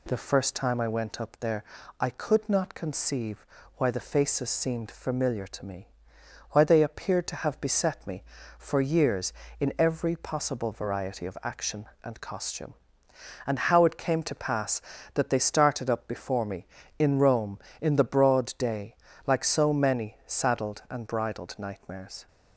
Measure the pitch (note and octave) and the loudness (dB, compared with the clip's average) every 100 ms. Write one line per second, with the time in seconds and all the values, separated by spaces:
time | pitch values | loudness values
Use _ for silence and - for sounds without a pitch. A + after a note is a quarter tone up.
0 | - B2 - C#3 - - B2+ A#2+ A#2 A2+ | -4 -6 2 2 2 -4 -2 -2 -2 -2
1 | A2 - A2+ - A#2 G#2+ - - - _ | -4 -6 -10 -6 -4 -4 -8 -20 -20 _
2 | B2+ - - G#3+ - G3 F#3+ - D#3 - | -4 -4 0 0 2 0 -2 -6 -6 -4
3 | - C3+ A2+ G#2 _ - - - B2+ A#2 | -4 -4 -4 -8 _ -20 -20 -2 0 0
4 | - D3 C#3+ - A#2+ - C#3+ A#2+ A2+ - | 0 0 2 -2 -4 -4 -4 -4 -6 -6
5 | - B2+ C3 A2 F#2+ - G2 F#2 - _ | -4 0 0 0 -6 -10 -10 -12 -16 _
6 | _ - - - - D3 D3+ D#3+ D3 - | _ -20 -20 -20 0 4 6 6 6 -2
7 | - F3+ F3 D#3 D#3 - C#3 - E3 - | 0 0 0 -4 -4 -4 -4 0 -2 -4
8 | - F#2 - - - - - C#3 C3+ E3 | -10 -10 -12 -20 -20 -20 -2 0 2 4
9 | C#3 G2 F#2 - - - C#3+ - E3 D#3+ | 4 2 -4 -10 -20 -2 -2 2 0 2
10 | E3+ E3+ - D3 - B2+ A2+ G#2 G#2 G2 | -4 -4 -6 -6 -4 -4 -4 -4 -4 -2
11 | F#2+ - F2 - A#2+ - - G#2+ G#2+ _ | -4 -6 -8 -6 -8 -6 -8 -8 -14 _
12 | A#2 A2 - G#2 - - - - _ _ | -14 -12 -10 -8 -8 -8 -12 -16 _ _
13 | _ - - - - C#3 - F3 E3+ - | _ -20 -20 -12 -4 -2 4 6 6 2
14 | - E3 D#3 - - A2+ G#2 - - - | -2 -2 -2 -8 -4 -4 -2 -6 -8 -18
15 | - - C3+ C3 - - D3 - C3 A#2+ | -4 -2 2 2 2 4 4 4 -2 -2
16 | - - - B2+ G#2 F#2 - - - _ | -2 -10 -2 -2 0 -4 -8 -20 -20 _
17 | D3+ C#3 C#3 B2 G#2 G2 - - D#3+ C#3 | 2 6 6 4 0 -8 -14 -4 0 2
18 | B2 C#3 C3+ C3 A#2+ - B2 G#2+ G#2+ _ | 4 6 6 6 0 -2 -2 -2 -6 _
19 | - - - C3 - - D3+ D3 C#3 B2+ | -20 -10 0 2 2 2 2 4 2 2
20 | G#2+ - - - B2+ A#2+ G#2+ G#2 - B2+ | -4 -10 -10 -2 0 0 -2 -8 -10 -10
21 | A2 A2+ A2 G#2+ F2+ - G2+ F#2+ - F#2+ | -4 -2 -2 -6 -12 -10 -10 -10 -12 -14
22 | F#2 - - _ _ | -12 -16 -18 _ _